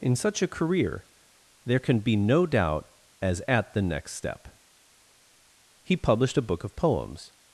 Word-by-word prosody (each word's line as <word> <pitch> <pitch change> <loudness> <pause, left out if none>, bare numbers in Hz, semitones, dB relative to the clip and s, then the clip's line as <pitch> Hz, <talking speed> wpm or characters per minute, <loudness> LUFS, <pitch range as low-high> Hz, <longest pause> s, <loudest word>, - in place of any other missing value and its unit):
In 125 -1 +2
such 210 +11 0
a 185 - +3
career 170 +1 -1 0.6
there 125 +2 +3
can 130 -2 +2
be 110 +2 +1
no 125 - +4
doubt 95 - 0 0.3
as 95 -3 -1
at 120 -7 +2
the 105 - 0
next 85 -7 -4
step. - - -9 1.2
He 185 - +1
published 130 -3 +2
a - - +5
book 90 - -4
of - - -9
poems. - - -2
125 Hz, 160 wpm, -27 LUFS, 100-155 Hz, 1.2 s, a